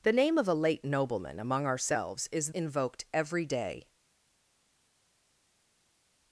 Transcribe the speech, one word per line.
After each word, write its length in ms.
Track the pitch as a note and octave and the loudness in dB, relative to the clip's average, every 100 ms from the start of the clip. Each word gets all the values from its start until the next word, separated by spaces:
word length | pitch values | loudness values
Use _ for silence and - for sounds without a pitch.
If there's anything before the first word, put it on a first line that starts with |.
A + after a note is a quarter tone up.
The 100 | A3 | 4
name 260 | A#3+ D4 D#4+ | 6 6 4
of 80 | G3+ | 2
a 80 | |
late 280 | D#3 D#3+ D#3+ | 4 2 2
nobleman 560 | C#3 C#3 C3+ A2 D#2 D#2+ | 0 0 0 -2 -4 -8
among 280 | A#2 C3+ C#3+ | -2 -2 0
ourselves 600 | B2+ - B2 F2+ F#2+ - | -2 0 -2 -2 -6 -6
is 220 | D#3+ D3 | -4 -4
invoked 560 | F3+ D#3+ C#3 B2+ - - | -4 -2 -2 -2 -4 -4
every 340 | D#3 D3+ E3+ D#3 | -4 -2 -4 -2
day. 440 | B2+ G2 A2+ - _ _ _ _ _ _ _ _ _ _ _ _ _ _ _ _ _ _ _ _ _ _ _ _ | -2 -2 -8 -14 _ _ _ _ _ _ _ _ _ _ _ _ _ _ _ _ _ _ _ _ _ _ _ _